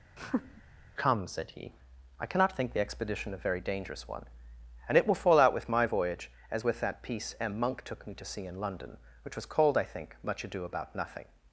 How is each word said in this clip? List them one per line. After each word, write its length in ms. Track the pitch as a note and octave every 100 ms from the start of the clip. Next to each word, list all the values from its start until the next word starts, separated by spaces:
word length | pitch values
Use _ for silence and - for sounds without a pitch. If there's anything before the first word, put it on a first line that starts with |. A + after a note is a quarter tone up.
| - - - B3 - - - - - -
"Come," 300 | C#3 A2+ F2+
said 240 | - -
he, 240 | - - - - - - -
"I 60 |
cannot 320 | - F3+ F#3+ -
think 160 | B2
the 60 | -
expedition 560 | G#2 - G#2+ G2+ -
a 80 | F#2+
very 180 | G2 F2+
dangerous 480 | F#2 G2 F#2 D#2+ -
one; 200 | G#1 - - - - - - -
and 80 | C#3+
it 100 | G#3
will 140 | F#3+
fall 180 | F3+ D#3
out 140 | C3
with 160 | - -
my 160 | A#2
voyage 480 | A#2 G#2 F2 F2 - - -
as 120 | A2
with 160 | A#2 A2
that 200 | A2 -
piece 320 | - A2+ - -
M. 180 | A2+ G#2
Monk 240 | A#2+ B2+
took 240 | - A2+ -
me 80 |
to 100 | G2
see 220 | F#2+ - F#2
in 140 | F2+
London, 380 | G2+ F2+ B1+ - - -
which 100 | -
was 120 | - -
called, 300 | - D3+ C3
I 80 |
think, 320 | G2 F2+ D2+ -
'Much 220 | G#2+ G2+
Ado 200 | G2+ G2
about 300 | F2+ E2+ -
Nothing. 320 | G2 E2+ - - _ _